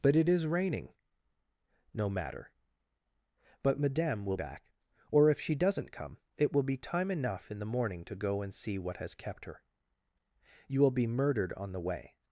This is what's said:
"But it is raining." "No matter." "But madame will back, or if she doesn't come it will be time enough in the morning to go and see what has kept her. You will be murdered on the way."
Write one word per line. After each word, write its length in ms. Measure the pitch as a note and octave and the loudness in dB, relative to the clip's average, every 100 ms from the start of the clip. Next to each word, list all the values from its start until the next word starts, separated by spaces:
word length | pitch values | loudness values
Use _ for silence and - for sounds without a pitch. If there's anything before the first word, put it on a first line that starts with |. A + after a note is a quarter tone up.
"But 140 | C#3 | 6
it 120 | D3+ D#3+ | 4 4
is 200 | F3+ D#3+ | 2 2
raining." 460 | E3+ F#3 G#2+ B1 _ _ _ _ _ _ _ _ _ _ | -2 -2 -4 -8 _ _ _ _ _ _ _ _ _ _
"No 160 | A2 G2+ | -4 -2
matter." 440 | F#2+ C#2+ - - _ _ _ _ _ _ _ _ _ _ _ | -2 -4 -8 -14 _ _ _ _ _ _ _ _ _ _ _
"But 180 | C#3 C#3 | 0 2
madame 460 | C#3+ C#3 E3 G#2+ | 0 0 0 -2
will 120 | G2 | -2
back, 360 | F#2 D2 - _ _ _ _ _ | -2 -4 -10 _ _ _ _ _
or 180 | D3 D3+ | 6 6
if 100 | D3 | 4
she 140 | - | -2
doesn't 380 | C#3+ F3+ F#3 - | 2 2 0 -8
come 260 | - C#2+ - _ - | -10 -12 -12 _ -2
it 140 | D3 | 2
will 120 | C#3+ | 2
be 140 | C3+ C3+ | 0 -4
time 340 | - F3 F#3+ | -4 -4 -2
enough 400 | F3 B2 F#2+ - | -2 -2 -4 -8
in 80 | G#2 | -6
the 60 | |
morning 380 | G#2 B2 A2+ F2 | -2 -2 -2 -4
to 100 | E2+ | -8
go 260 | F#2+ G2+ G2+ | -4 -2 -2
and 120 | G2+ | -4
see 260 | - - G2 | -6 -4 -4
what 180 | F2+ F2 | -4 -6
has 160 | F2 | -8
kept 320 | - G#2 - | -8 -10 -10
her. 180 | - D#2 _ _ _ _ _ _ _ _ _ - - | -12 -14 _ _ _ _ _ _ _ _ _ -20 -4
You 140 | C3+ | 4
will 100 | C#3 | 6
be 140 | B2+ | 6
murdered 480 | A2+ A#2+ C#3 A#2+ F#2 | 2 2 2 2 0
on 180 | - G2 | -2 -6
the 100 | F#2 | -4
way." 360 | E2+ E2 - _ _ | -4 -4 -8 _ _